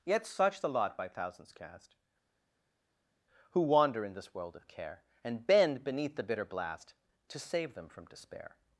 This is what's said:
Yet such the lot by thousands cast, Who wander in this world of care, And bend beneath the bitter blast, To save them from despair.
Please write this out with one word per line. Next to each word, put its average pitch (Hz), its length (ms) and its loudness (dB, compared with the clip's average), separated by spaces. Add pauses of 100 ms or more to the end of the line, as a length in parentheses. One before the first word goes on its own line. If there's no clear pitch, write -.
Yet 214 200 2
such 196 360 2
the 160 80 -2
lot 113 280 0
by 92 140 -6
thousands 90 420 -10
cast, - 440 -18 (1600)
Who 180 100 4
wander 143 420 6
in 98 80 -6
this 95 220 -12
world 87 220 -10
of - 120 -20
care, 82 360 -12 (200)
And 117 220 -6
bend 170 360 6
beneath 143 340 -4
the 123 60 -4
bitter 107 220 -2
blast, 87 480 -8 (360)
To - 100 -12
save 160 380 -6
them 85 120 -12
from 90 180 -18
despair. - 520 -16 (220)